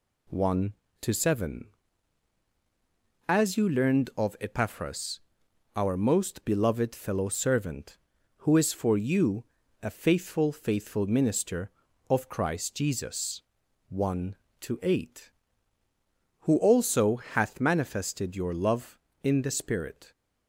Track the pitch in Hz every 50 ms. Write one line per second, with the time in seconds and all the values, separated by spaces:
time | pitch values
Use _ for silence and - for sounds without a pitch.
0 | _ _ _ _ _ _ - 90 95 95 92 92 95 101 - _ _ _ _ _
1 | - - 107 - - 165 156 120 92 76 62 60 - - _ _ _ _ _ _
2 | _ _ _ _ _ _ _ _ _ _ _ _ _ _ _ _ _ _ _ _
3 | _ _ _ _ _ - 175 208 220 196 185 220 214 202 147 127 131 135 135 135
4 | 127 - _ - 107 104 - - - 107 _ - 117 104 - - 85 71 - -
5 | - - - - _ _ _ _ _ _ _ _ _ _ _ 104 101 98 92 92
6 | 101 123 151 190 196 - - - _ 113 104 101 104 113 113 120 117 113 - -
7 | - - 98 95 95 98 - - - 135 131 120 98 87 73 71 - - - _
8 | _ _ _ _ _ _ _ _ - 151 151 160 151 - - - - 120 107 104
9 | 104 127 175 202 170 110 95 113 - _ _ _ _ _ _ _ - 113 - -
10 | - 160 175 180 - - - 165 156 151 147 - - - 107 104 - - - 107
11 | 101 95 113 131 139 117 101 - - - 92 85 95 - _ _ _ _ _ _
12 | _ _ 131 127 - _ - - 95 78 80 87 - - _ - 143 147 131 -
13 | - - - - - - - - _ _ _ _ _ _ _ _ _ _ 95 95
14 | 98 95 95 90 90 95 95 _ _ _ _ _ - - 120 - - 180 185 117
15 | - - _ - - _ _ _ _ _ _ _ _ _ _ _ _ _ _ _
16 | _ _ _ _ _ _ _ _ _ - 156 - - 202 240 247 233 - - 131
17 | 107 104 117 123 - - - 117 107 - - - 123 147 175 170 131 - - 104
18 | 92 - - - 101 92 92 95 90 90 85 85 92 107 117 123 123 - - _
19 | _ _ _ _ - 135 139 139 127 - - - - - 120 92 78 69 - _
20 | - - _ _ _ _ _ _ _